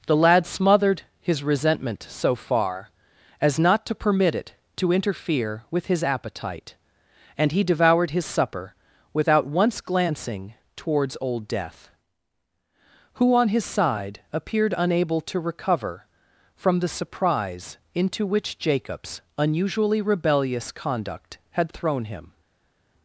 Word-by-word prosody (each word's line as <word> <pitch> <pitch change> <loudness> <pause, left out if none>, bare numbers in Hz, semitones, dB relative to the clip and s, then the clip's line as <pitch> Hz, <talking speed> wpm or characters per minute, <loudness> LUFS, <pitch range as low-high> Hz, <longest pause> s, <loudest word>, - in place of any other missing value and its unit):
The 155 - +5
lad 170 +2 +7
smothered 195 -1 +4 0.2
his 160 -5 -1
resentment 145 -5 0
so - - -1
far 95 +3 -2 0.5
as 150 0 +2
not 185 +6 +4
to 225 - -3
permit 195 -6 +2
it - - -7 0.2
to 180 -2 +1
interfere 155 - -1
with 175 0 -2
his 175 -3 0
appetite; 135 -4 -5 0.6
and 150 0 +2
he 200 +5 +2
devoured 170 -1 +5
his 175 0 -1
supper - - -3 0.4
without 155 -2 +4
once 195 - +2
glancing 140 - -3 0.2
towards 145 -5 -1
Old 120 -4 -4
Death, - - -7 1.2
who 245 0 +4
on 245 -2 +5
his 225 0 +1
side 105 - -1
appeared 215 +7 0
unable 175 -2 +1
to 185 - -4
recover 170 0 -3 0.5
from 180 -2 +1
the 180 0 -1
surprise 105 - -3
into 190 +4 -1
which 210 +2 -2
Jacob's 145 -5 -3 0.2
unusually 195 +8 +1
rebellious 145 - +1
conduct 115 -9 -7
had 170 -2 -1
thrown 145 -8 -2
him. 105 -3 -12
165 Hz, 125 wpm, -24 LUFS, 140-185 Hz, 1.2 s, lad